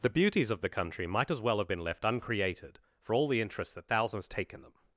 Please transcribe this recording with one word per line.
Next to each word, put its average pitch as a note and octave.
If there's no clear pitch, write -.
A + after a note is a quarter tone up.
The B2
beauties F3
of G#2+
the G2
country F2
might G#2
as B2+
well A2
have G2
been F2
left E2+
uncreated G#2
for -
all C#3+
the C3
interest G2+
that -
thousands A2
take -
in E2
them. D#2+